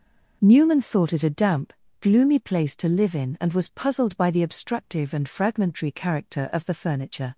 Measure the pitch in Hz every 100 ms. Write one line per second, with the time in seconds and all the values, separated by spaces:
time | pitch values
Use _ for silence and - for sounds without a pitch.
0 | _ _ _ _ 196 254 320 302 - 208
1 | 165 160 156 151 208 147 147 - _ _
2 | 202 220 277 285 - 180 147 - 160 175
3 | 208 165 131 151 175 180 170 - 269 262
4 | 233 - 180 175 165 - - 240 _ 165
5 | 143 151 143 - 202 220 185 - 151 -
6 | 180 151 - - 135 170 - 170 175 139
7 | 135 - 131